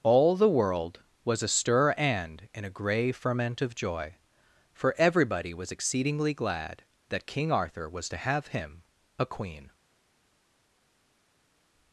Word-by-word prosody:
All 135 +10 +7
the 215 +3 +6
world 90 - 0 0.2
was 115 -1 0
astir 125 +6 +4
and 100 - -1
in 105 -2 -8
a 95 - -9
grey 105 +5 0
ferment 120 -1 -2
of 125 -4 -2
joy, 85 -7 -5 0.6
for 130 - 0
everybody 165 - +3
was 90 +2 -9
exceedingly 150 +3 0
glad 115 -6 -5 0.3
that - - -4
King 150 +3 -2
Arthur - - -1
was - - -7
to - - -7
have 145 +3 -1
him 80 +2 -8 0.4
a - - +1
Queen. 80 -11 -10
120 Hz, 130 wpm, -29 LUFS, 95-145 Hz, 0.6 s, All